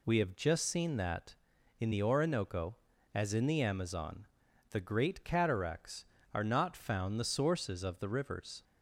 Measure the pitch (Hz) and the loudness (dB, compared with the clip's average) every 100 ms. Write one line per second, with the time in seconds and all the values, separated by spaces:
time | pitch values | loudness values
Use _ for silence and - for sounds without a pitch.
0 | - 113 95 95 147 160 - 175 170 131 | 4 4 4 0 2 2 0 0 0 0
1 | 90 85 - - _ _ _ _ 113 104 | 0 -2 -8 -20 _ _ _ _ 0 2
2 | 104 139 160 131 95 90 85 - _ _ | 4 4 2 0 -2 -2 -4 -8 _ _
3 | _ 101 104 110 131 160 117 98 90 87 | _ -2 0 2 2 2 2 0 -2 -4
4 | 78 92 104 _ _ _ _ 107 92 104 | -6 -8 -18 _ _ _ _ -6 0 0
5 | 151 190 - 170 170 113 85 85 - - | 0 -2 -2 2 2 2 -2 -6 -12 -16
6 | - _ _ - 107 127 180 - - 98 | -16 _ _ -2 2 2 0 -4 -4 -2
7 | 92 107 120 - 147 175 - 90 95 87 | 0 -2 -2 2 2 2 -2 -4 -4 -4
8 | 98 123 139 90 - - _ _ | -4 -2 -4 -8 -10 -16 _ _